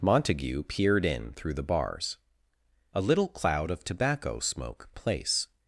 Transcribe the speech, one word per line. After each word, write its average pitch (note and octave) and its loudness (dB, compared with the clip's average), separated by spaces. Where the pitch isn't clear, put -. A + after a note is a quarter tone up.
Montague D2+ 2
peered G2+ 4
in A#1+ -2
through D#2 -6
the C#2 -4
bars. C2+ -2
A G2 0
little E3 4
cloud D#2 0
of F2 -4
tobacco G2 -2
smoke - -6
place. - -2